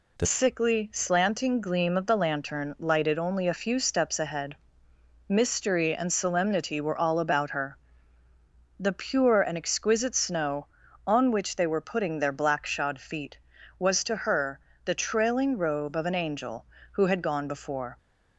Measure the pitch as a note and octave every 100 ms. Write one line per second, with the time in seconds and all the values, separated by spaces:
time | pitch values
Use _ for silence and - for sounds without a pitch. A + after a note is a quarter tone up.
0 | _ - - - B3+ - A#3 A3+ G#3+ -
1 | - F3+ F#3+ G#3+ C4 B3 F#3+ F3+ F3 F3+
2 | F#3+ A3 E3 D3 - D3 C#3+ D3 D#3+ D#3
3 | D#3 D3+ E3+ F#3+ F3+ E3 A3 B3+ - F3+
4 | D#3 - D3+ D3+ C#3+ - _ _ _ _
5 | _ - - G3 A#3+ - G#3 F3 D#3+ -
6 | F3 - F#3 F3 G3+ G3 - D3+ D3+ -
7 | E3 D#3+ E3 D3 D3 C#3+ C3+ C3+ _ -
8 | _ _ _ _ _ _ _ - F#3+ F#3
9 | - C4+ B3+ G#3+ F3 E3+ - - G#3 A3
10 | B3 - - E3+ D3 C#3+ - _ - -
11 | - A3+ C4 G#3+ F#3+ - E3+ D#3+ - A#3
12 | F#3 D#3 C#3+ C#3 D3 D3 - - C#3+ C3+
13 | - D#3+ C#3 - _ - - _ F#3 F#3
14 | - G#3+ A3+ E3+ C#3 C3+ _ _ - F3+
15 | - A3+ A3+ B3 C#4 A#3+ E3 D3 D3 E3
16 | E3 F3+ D#3+ C#3+ B2 A2+ _ - - -
17 | F#3 F#3+ E3 D3 C#3+ C#3+ - C3+ B2 B2
18 | _ _ _